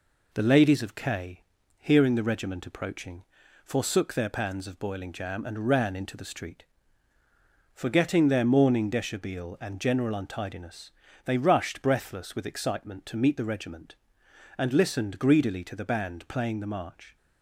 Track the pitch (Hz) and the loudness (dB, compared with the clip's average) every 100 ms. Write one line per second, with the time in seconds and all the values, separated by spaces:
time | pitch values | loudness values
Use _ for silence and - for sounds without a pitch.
0 | _ _ _ - 110 139 151 143 104 - | _ _ _ -2 6 8 8 6 0 -6
1 | - 101 90 90 _ _ _ _ - 147 | -4 -4 -6 -14 _ _ _ _ 4 6
2 | 131 120 110 107 98 92 90 - 101 - | 6 4 0 -2 -4 -8 -10 -10 -10 -8
3 | 98 87 _ _ _ _ - 139 - 190 | -14 -16 _ _ _ _ -4 -2 2 0
4 | - - 107 - 101 95 95 92 101 95 | 2 -4 -4 -4 -4 -4 -10 -8 -6 -6
5 | 90 85 92 98 113 107 110 135 107 92 | -8 -8 -8 -6 -6 -4 2 2 2 -4
6 | 101 - 98 - 82 - _ _ _ _ | -8 -10 -14 -12 -12 -12 _ _ _ _
7 | _ _ _ _ _ _ _ - - 165 | _ _ _ _ _ _ _ -6 2 2
8 | 165 180 147 131 120 135 135 120 107 117 | 4 4 4 4 6 6 6 4 0 -2
9 | - 104 95 92 87 95 101 98 127 127 | -4 -8 -8 -8 -10 -10 -10 -4 0 0
10 | 117 104 95 - 98 92 87 - - _ | 0 -4 -6 -8 -8 -8 -14 -18 -20 _
11 | _ - - 127 151 151 - - 131 131 | _ -12 -2 2 4 4 2 -2 0 0
12 | - 98 - - 110 - - 101 - 95 | -2 -12 -8 -8 -8 -6 -4 -4 -8 -14
13 | - 113 135 147 110 104 - 82 80 - | -8 2 2 2 -4 -4 -8 -14 -18 -20
14 | _ _ _ - - - 131 139 185 - | _ _ _ -20 -16 -4 0 0 0 -2
15 | 107 95 127 151 123 92 90 101 101 113 | -6 0 4 4 4 -4 -8 -10 -4 -4
16 | 92 87 - 131 117 110 104 101 85 - | -4 -8 -8 -4 -2 -4 -4 -6 -8 -14
17 | - _ _ _ | -20 _ _ _